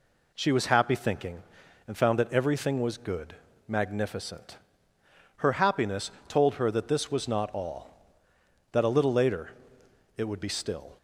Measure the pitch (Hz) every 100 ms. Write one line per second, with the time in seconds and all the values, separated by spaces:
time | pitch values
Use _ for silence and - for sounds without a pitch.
0 | _ _ _ - 156 131 - 120 120 123
1 | - 90 90 87 - - - _ - 107
2 | 120 113 117 127 135 147 147 135 120 113
3 | - 90 80 - _ _ - 107 98 104
4 | 104 95 - 82 - - _ _ _ _
5 | _ _ _ _ 143 127 196 190 107 98
6 | - - - 151 143 - 117 110 110 151
7 | - 139 120 107 107 104 87 67 - _
8 | _ _ _ _ _ _ _ 120 113 135
9 | 139 123 127 87 78 - - - _ _
10 | _ - 110 101 101 - - 82 65 -